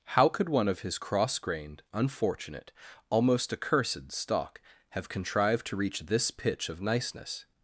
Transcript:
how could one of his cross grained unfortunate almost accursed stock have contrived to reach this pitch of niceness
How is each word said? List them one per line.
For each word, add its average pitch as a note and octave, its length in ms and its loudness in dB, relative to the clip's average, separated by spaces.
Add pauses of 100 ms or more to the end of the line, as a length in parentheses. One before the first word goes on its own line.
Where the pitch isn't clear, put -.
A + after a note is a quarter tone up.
how C3 220 6
could F3 220 0
one B2 180 4
of F#2+ 140 0
his F#2 160 -4
cross G#2+ 420 0
grained D2+ 440 -6 (120)
unfortunate G#2+ 760 -2 (380)
almost A#2+ 440 4
accursed F#2+ 580 0
stock - 480 -2 (300)
have - 180 -6
contrived G#2 600 0
to G#2 80 -4
reach G2 240 -2
this G2+ 320 0
pitch - 380 -2
of E2 120 -8
niceness - 640 -4 (180)